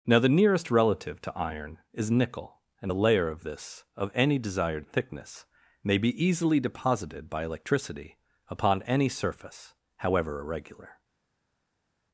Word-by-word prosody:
Now 115 Hz, -1 st, +7 dB
the 130 Hz, +3 st, +5 dB
nearest 175 Hz, 0 st, +5 dB
relative 115 Hz, -3 st, +2 dB
to -, -, -9 dB
iron 75 Hz, 0 st, -6 dB, 0.2 s
is 110 Hz, -2 st, -3 dB
nickel, 120 Hz, +1 st, -1 dB, 0.2 s
and 95 Hz, -, -4 dB
a -, -, 0 dB
layer 100 Hz, -2 st, +4 dB
of 80 Hz, +2 st, -8 dB
this -, -, -10 dB
of 100 Hz, 0 st, -4 dB
any 140 Hz, +3 st, +4 dB
desired 90 Hz, -, -3 dB
thickness -, -, -6 dB, 0.4 s
may 100 Hz, 0 st, +3 dB
be 120 Hz, +10 st, 0 dB
easily 165 Hz, -4 st, +3 dB
deposited 125 Hz, -2 st, -3 dB
by 80 Hz, +1 st, -4 dB
electricity 80 Hz, -1 st, -4 dB, 0.3 s
upon 100 Hz, 0 st, +1 dB
any 130 Hz, +3 st, +2 dB
surface -, -, -7 dB, 0.2 s
however 85 Hz, -6 st, -1 dB
irregular. 75 Hz, +1 st, -11 dB
105 Hz, 140 wpm, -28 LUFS, 80-130 Hz, 0.4 s, Now